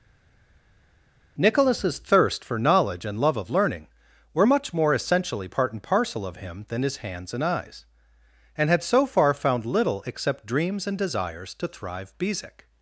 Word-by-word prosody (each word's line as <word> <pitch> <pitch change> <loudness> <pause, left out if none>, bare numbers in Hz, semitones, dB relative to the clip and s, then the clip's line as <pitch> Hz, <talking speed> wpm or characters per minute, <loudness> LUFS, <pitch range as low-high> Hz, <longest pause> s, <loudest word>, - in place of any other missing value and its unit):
Nicholas's 250 - +3
thirst - - +4
for - - -4
knowledge 90 -1 +3
and 105 +2 -5
love 150 -4 +3
of 100 -4 -6
learning - - 0 0.4
were 190 +7 +5
much 280 0 +3
more 155 -3 +3
essentially 180 - -1
part 130 +6 -1
and 110 - -9
parcel 185 - -1
of 90 -1 -11
him 95 +3 -12
than 120 +2 -3
his 140 0 -2
hands 90 -1 -9
and - - -3
eyes, - - -4 0.7
and 150 0 +1
had 175 0 +4
so 255 +10 +4
far 145 - +4
found 135 -5 -1
little 195 - 0
except - - -4
dreams 170 - -1
and 200 -1 -4
desires 90 - -4
to 175 - -5
thrive 95 - -11
bezek. 185 - -5
145 Hz, 165 wpm, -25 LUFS, -, 0.7 s, were